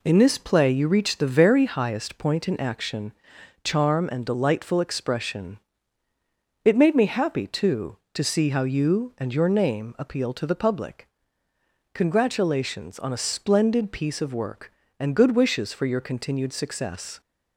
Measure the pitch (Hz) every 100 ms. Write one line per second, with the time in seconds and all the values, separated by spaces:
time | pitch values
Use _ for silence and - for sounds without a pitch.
0 | 160 175 262 - - 175 135 131 151 202
1 | 208 - 139 131 175 269 269 - 120 107
2 | - - 151 160 - - 131 110 - 110
3 | 107 _ _ - - _ - 151 147 156
4 | 180 123 120 120 135 160 - 175 170 -
5 | - 117 - 107 90 104 _ _ _ _
6 | _ _ _ _ _ _ 226 220 302 302
7 | 202 233 311 135 98 - 196 120 85 -
8 | _ - 147 - 151 135 131 139 143 196
9 | 247 _ 127 131 175 202 175 107 113 -
10 | - 139 120 127 151 - 220 185 82 -
11 | _ _ _ _ _ _ _ _ _ -
12 | 165 202 247 - 175 135 127 - 80 -
13 | 131 123 - - - 202 220 240 202 -
14 | 151 - 147 120 104 107 - _ _ _
15 | 143 139 254 240 254 - 101 - 135 123
16 | - 127 - 139 131 - 143 - 113 87
17 | - - _ _ _